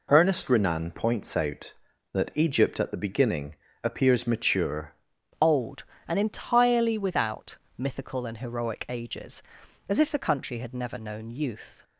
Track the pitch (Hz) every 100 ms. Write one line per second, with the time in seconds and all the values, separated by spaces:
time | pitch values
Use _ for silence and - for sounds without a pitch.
0 | - 147 180 180 - 117 95 82 82 -
1 | 113 117 - 87 76 71 - - _ _
2 | _ 98 - - 160 127 107 - 104 92
3 | 98 - 127 80 73 - _ _ 113 -
4 | 131 123 - 113 - 98 78 76 78 _
5 | _ _ _ _ 160 147 110 - - -
6 | - 180 208 - - 240 247 240 233 220
7 | 196 156 113 110 - - _ - 131 -
8 | - 131 123 110 120 120 117 - - 123
9 | 117 - - - - - - _ - 208
10 | 302 277 - 139 - 120 117 123 123 110
11 | 110 107 113 120 143 107 - - _